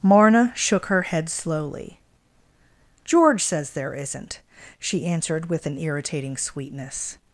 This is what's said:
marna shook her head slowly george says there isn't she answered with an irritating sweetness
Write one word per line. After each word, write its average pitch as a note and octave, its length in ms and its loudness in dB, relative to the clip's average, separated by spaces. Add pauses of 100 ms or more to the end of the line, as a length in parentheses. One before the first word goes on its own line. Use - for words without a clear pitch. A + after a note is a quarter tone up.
marna A3 520 8
shook - 320 0
her F#3 160 0
head E3 260 -4
slowly - 680 -8 (1040)
george D#4 380 6
says D3 300 -4
there C#3+ 220 -6
isn't - 460 -12 (400)
she - 260 -4
answered E3 440 -2
with E3 160 -2
an D3 120 -6
irritating C#3+ 580 -6
sweetness - 840 -10 (160)